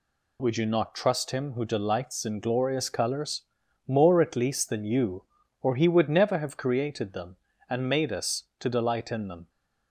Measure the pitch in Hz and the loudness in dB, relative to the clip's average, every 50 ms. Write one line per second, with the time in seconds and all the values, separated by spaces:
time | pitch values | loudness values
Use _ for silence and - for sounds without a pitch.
0 | _ _ _ _ _ _ _ - 135 120 110 117 110 110 113 110 110 - _ - | _ _ _ _ _ _ _ -2 -2 -2 0 0 -2 0 0 0 -2 -4 _ -2
1 | - 131 127 - - - - 131 139 147 120 123 117 110 117 104 104 104 107 120 | 0 0 0 0 -4 -6 -6 -6 -6 -6 -6 -6 -4 -2 -2 -2 0 0 -2 -2
2 | 139 _ - - - 113 107 104 - 117 113 123 127 135 135 131 127 - - - | -2 _ -10 -8 -6 -6 -6 -2 -2 0 0 2 0 0 -2 -4 -4 -4 -2 -2
3 | 117 117 131 143 151 - - - _ _ _ _ _ _ _ _ _ - 131 139 | -2 0 -2 -4 -6 -8 -8 -10 _ _ _ _ _ _ _ _ _ 0 4 6
4 | 151 175 180 170 151 - - 123 120 139 139 - - - 117 110 107 104 117 135 | 8 8 8 6 4 4 2 0 0 0 0 -4 -4 -4 -4 -4 -2 0 2 2
5 | 123 98 90 95 _ _ _ _ _ _ _ _ - 131 127 127 165 175 170 175 | 2 0 -2 -8 _ _ _ _ _ _ _ _ -2 -2 2 4 2 4 6 4
6 | 160 131 151 175 208 208 202 160 151 139 - - - 127 123 131 143 147 139 - | 4 4 4 2 4 2 2 -4 -4 -6 -8 -4 0 0 0 2 0 -2 -4 -6
7 | 123 98 - 95 87 85 90 _ _ _ _ _ _ _ 123 123 131 127 139 151 | -8 -6 -6 -10 -10 -10 -14 _ _ _ _ _ _ _ -4 -4 -2 0 0 0
8 | 160 127 101 85 - - - - _ _ _ _ - 135 120 120 113 120 120 117 | 0 -2 -4 -4 -4 -4 -6 -6 _ _ _ _ -4 -2 0 0 0 0 -2 -2
9 | - - 117 110 104 95 87 85 85 _ _ _ _ _ _ _ _ _ | -4 -6 -6 -6 -6 -8 -10 -12 -16 _ _ _ _ _ _ _ _ _